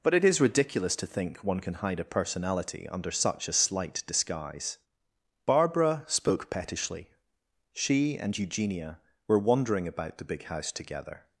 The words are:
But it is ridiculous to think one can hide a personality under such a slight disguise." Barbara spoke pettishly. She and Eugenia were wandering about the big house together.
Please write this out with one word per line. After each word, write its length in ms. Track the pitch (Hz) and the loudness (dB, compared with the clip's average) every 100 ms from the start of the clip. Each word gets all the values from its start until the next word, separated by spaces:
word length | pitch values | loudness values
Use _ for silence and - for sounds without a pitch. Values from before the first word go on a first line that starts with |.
But 100 | 165 | 4
it 80 | 175 | 6
is 180 | 190 165 | 4 6
ridiculous 540 | 127 - 139 110 90 - | 6 6 2 0 0 -2
to 100 | 92 | -4
think 360 | - 87 82 | -2 -4 -2
one 160 | 98 92 | -2 0
can 160 | 92 | -2
hide 240 | 87 98 87 | -4 -4 -4
a 60 | |
personality 840 | - 101 87 92 90 92 87 85 - | 0 0 0 -2 -2 -2 -2 -10 -8
under 220 | 92 85 | -6 -4
such 360 | - - - - | 0 0 0 -2
a 60 | |
slight 480 | - - 95 82 - - | 0 2 0 -4 -6 -4
disguise." 720 | 82 - 82 73 73 - - _ _ _ _ _ _ | -4 -2 -4 -6 -8 -10 -10 _ _ _ _ _ _
Barbara 600 | - 139 165 170 160 156 - | 2 4 4 4 2 0 -2
spoke 420 | - - 95 - | 0 0 0 -2
pettishly. 640 | 95 - 87 - 85 85 _ _ _ _ _ _ | -8 -6 -6 -6 -8 -12 _ _ _ _ _ _
She 460 | - - 139 147 143 | -6 0 2 2 0
and 180 | 101 | -4
Eugenia 640 | 101 95 - 104 90 78 80 _ _ - | -2 -4 -2 -2 -2 -6 -12 _ _ 4
were 120 | 104 | 4
wandering 480 | 104 123 120 101 85 | 6 4 4 0 -2
about 300 | 82 80 - | -4 -8 -8
the 80 | |
big 200 | 76 78 | -8 -8
house 260 | - 80 - | -6 -6 -6
together. 540 | - - 73 67 - _ _ | -8 -8 -10 -10 -14 _ _